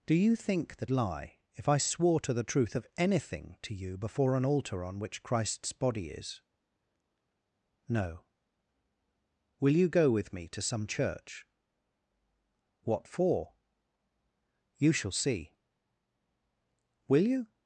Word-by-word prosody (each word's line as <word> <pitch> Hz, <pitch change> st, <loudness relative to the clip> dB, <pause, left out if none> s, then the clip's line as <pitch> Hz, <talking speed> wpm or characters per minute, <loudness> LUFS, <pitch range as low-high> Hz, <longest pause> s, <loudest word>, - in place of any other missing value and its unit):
"Do 155 Hz, -, +4 dB
you 215 Hz, +7 st, +5 dB
think 195 Hz, -9 st, -3 dB
that -, -, -7 dB
lie 110 Hz, -, -2 dB
if -, -, -14 dB
I 145 Hz, 0 st, +6 dB
swore 165 Hz, +3 st, +3 dB
to 130 Hz, -, -1 dB
the 120 Hz, 0 st, -1 dB
truth 120 Hz, -1 st, 0 dB
of 120 Hz, -4 st, -4 dB
anything 120 Hz, -, -1 dB
to 110 Hz, -, -8 dB
you 95 Hz, -1 st, -9 dB
before 130 Hz, +6 st, 0 dB
an 130 Hz, 0 st, +1 dB
altar 130 Hz, -10 st, -1 dB
on 95 Hz, +2 st, -9 dB
which 110 Hz, -, -8 dB
Christ's 115 Hz, -4 st, -2 dB
body 110 Hz, -, -2 dB
is?" -, -, -10 dB, 1.5 s
"No." 95 Hz, -8 st, -3 dB, 1.3 s
"Will 140 Hz, +2 st, +5 dB
you 180 Hz, +1 st, +6 dB
go 155 Hz, -4 st, +5 dB
with 105 Hz, -3 st, -1 dB
me 85 Hz, -3 st, -10 dB
to 105 Hz, -, -9 dB
some 105 Hz, +1 st, -2 dB
church?" -, -, -4 dB, 1.4 s
"What -, -, -2 dB
for?" -, -, 0 dB, 1.2 s
"You 155 Hz, +3 st, +5 dB
shall 100 Hz, -9 st, -1 dB
see. -, -, -1 dB, 1.5 s
Will 145 Hz, +9 st, +6 dB
you?" 255 Hz, -2 st, 0 dB
130 Hz, 135 wpm, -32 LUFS, 100-155 Hz, 1.5 s, I